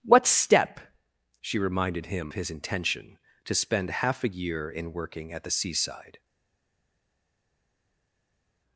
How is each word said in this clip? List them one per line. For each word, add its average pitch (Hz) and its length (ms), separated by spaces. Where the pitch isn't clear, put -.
'What 240 220
step?' - 540
She - 200
reminded 92 480
him 82 260
his 87 180
intention - 680
to 107 100
spend 92 360
half - 320
a 120 60
year 85 400
in 82 240
working 82 400
at 82 100
the - 80
seaside. - 680